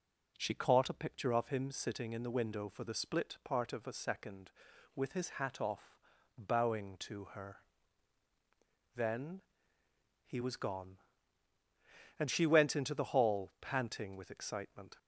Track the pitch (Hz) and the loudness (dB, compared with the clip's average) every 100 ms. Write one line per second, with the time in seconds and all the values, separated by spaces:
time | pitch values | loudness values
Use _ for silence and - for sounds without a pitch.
0 | _ _ _ - - 113 - 127 131 156 | _ _ _ -8 -4 0 6 6 6 -2
1 | - - 131 120 - 135 135 - - 113 | -6 -2 2 2 2 -2 -2 -4 -4 -4
2 | 117 117 120 123 113 104 104 - 113 110 | -4 -4 0 0 0 -2 -6 -6 -6 -4
3 | - 165 - - - 127 117 120 127 - | 0 -2 -2 -10 -2 -2 -2 -6 -8 -6
4 | - 104 120 98 95 - - - - - | -4 -4 -6 -12 -16 -20 -20 -20 -14 -4
5 | 135 190 175 - 135 - 107 101 - - | -2 -2 -6 -4 -4 -2 -4 -4 -12 -20
6 | _ _ _ - 98 120 120 110 98 95 | _ _ _ -16 0 4 4 2 -4 -10
7 | - 104 98 107 98 95 _ _ _ _ | -8 -8 -8 -10 -10 -12 _ _ _ _
8 | _ _ _ _ _ _ _ _ _ 123 | _ _ _ _ _ _ _ _ _ -2
9 | 113 117 147 185 _ _ _ _ _ _ | -2 -2 -6 -10 _ _ _ _ _ _
10 | _ _ _ 123 127 123 117 95 92 95 | _ _ _ -4 -4 -4 -4 -6 -10 -18
11 | _ _ _ _ _ _ _ _ _ - | _ _ _ _ _ _ _ _ _ -20
12 | - - 147 - 165 156 151 151 135 143 | -20 -4 -2 2 8 8 8 2 -2 -2
13 | 127 135 113 101 95 _ - 135 117 - | 2 6 6 4 -4 _ -4 -2 -2 -4
14 | 101 95 95 - - 104 101 - 98 - | -6 -8 -12 -10 -6 -6 -6 -12 -16 -16